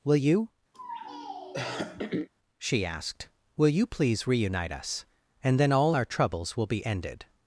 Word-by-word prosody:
"Will 145 Hz, +1 st, +5 dB
you?" 170 Hz, +11 st, +3 dB, 2.1 s
she -, -, 0 dB
asked. -, -, -6 dB, 0.3 s
"Will 150 Hz, -, +7 dB
you 175 Hz, +10 st, +4 dB
please 125 Hz, -, 0 dB
reunite 95 Hz, -9 st, +1 dB
us? -, -, -5 dB, 0.4 s
And 130 Hz, 0 st, +4 dB
then 145 Hz, -1 st, +6 dB
all 145 Hz, +5 st, +5 dB
our 125 Hz, -6 st, +2 dB
troubles 85 Hz, -5 st, -1 dB
will 115 Hz, -3 st, -1 dB
be 110 Hz, -4 st, -3 dB
ended!" 100 Hz, -6 st, -5 dB
130 Hz, 135 wpm, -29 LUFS, 105-150 Hz, 2.1 s, Will